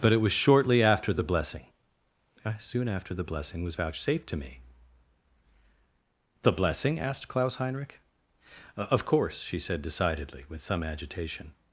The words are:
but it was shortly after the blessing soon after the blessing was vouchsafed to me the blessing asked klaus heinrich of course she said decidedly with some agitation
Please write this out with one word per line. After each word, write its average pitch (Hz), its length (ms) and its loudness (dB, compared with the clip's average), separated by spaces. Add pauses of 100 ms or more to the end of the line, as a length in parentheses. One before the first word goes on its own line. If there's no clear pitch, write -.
but 113 100 6
it 110 100 4
was 104 100 4
shortly 127 520 6
after 107 300 4
the 87 100 0
blessing 78 420 -2 (920)
soon 123 320 -4
after 95 240 -6
the 90 100 -4
blessing 82 400 -6
was 85 120 -6
vouchsafed 92 560 -4
to - 80 -4
me 69 240 -10 (1800)
the 104 100 6
blessing 95 440 0
asked 139 300 -6
klaus 127 300 -2
heinrich 135 440 -6 (760)
of 104 280 0
course 127 380 0
she - 160 -6
said 82 240 -4
decidedly 78 680 -2
with 80 140 -10
some 87 220 -2
agitation 78 680 -8 (200)